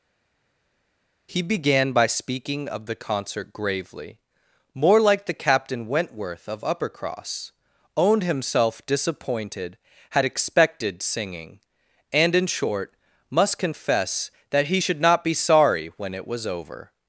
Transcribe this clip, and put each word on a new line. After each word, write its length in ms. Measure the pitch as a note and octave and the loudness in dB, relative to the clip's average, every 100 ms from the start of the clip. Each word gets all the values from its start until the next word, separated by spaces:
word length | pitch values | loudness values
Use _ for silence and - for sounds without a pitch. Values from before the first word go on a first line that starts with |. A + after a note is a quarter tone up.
| _ _ _ _ _ _ _ _ _ _ _ _ _ | _ _ _ _ _ _ _ _ _ _ _ _ _
He 140 | F3 | -6
began 480 | E3+ F#3+ D3 C3+ C3+ | -2 0 2 2 4
by 160 | B2 A2+ | 4 2
speaking 600 | - - B2+ - C#3+ C#3 | 0 -6 -8 -6 -6 -6
of 200 | A2 A2 | -8 -8
the 80 | A2+ | -10
concert 580 | - G#2 G2+ G#2+ F#2+ | -4 -4 -4 -10 -10
gravely, 640 | - G#2 F#2+ F2 - D#2 A2 _ _ _ _ _ | -6 -4 -4 -6 -14 -14 -16 _ _ _ _ _
more 260 | C3+ D#3 G#3+ | 0 4 6
like 280 | G#3+ G3+ - | 6 2 -2
the 140 | E3 | -2
Captain 440 | D#3 C3 - A#2+ A2 | 2 2 2 -8 -2
Wentworth 640 | D3 F3 A2 F#2+ E2+ - | -4 -4 -8 -10 -8 -10
of 160 | G#2+ | -6
Uppercross; 880 | C3+ F3 B2 - F#2 - - - - _ _ _ _ - | -4 -4 -4 -6 -8 -8 -10 -12 -12 _ _ _ _ 2
owned 280 | F#3 A3 | 4 4
himself 600 | F3+ C#3 - C3 A2+ - - | 2 -2 0 2 2 0 -4
disappointed, 880 | C#3 - D#3 - A#2 G#2 G2+ F2+ F#2 _ _ _ | -2 -2 -4 -6 -4 -6 -8 -10 -10 _ _ _
had 160 | C#3+ | 0
expected 800 | - - - - D#3+ _ A2 F2+ | 0 -2 0 4 4 _ -4 -4
singing; 580 | - A#2+ G2+ F2 E2 G2 _ _ _ _ _ | -6 -6 -6 -10 -14 -20 _ _ _ _ _
and 200 | D3 E3+ | 2 4
in 120 | F3 F#3 | 2 0
short, 480 | - B2 G2+ F#2+ _ _ _ _ | -2 -2 -2 -6 _ _ _ _
must 280 | C#3+ G3 - | 0 0 0
confess 760 | F3 - - A#2 F#2+ - - _ _ | -6 -4 -2 0 0 -6 -8 _ _
that 160 | C#3+ C#3+ | -2 0
he 120 | F#3+ | 0
should 240 | - D3+ | 0 2
not 220 | E3 E3+ | 2 2
be 100 | E3 | 0
sorry 580 | D#3+ - D#3 C#3 E2+ D#2+ - | -2 4 6 6 2 -4 -8
when 160 | G2 | -8
it 140 | F#2+ G2 | -8 -6
was 180 | A#2 | -6
over. 460 | A2 F2 D#2 A#1+ - _ | -4 -6 -8 -14 -16 _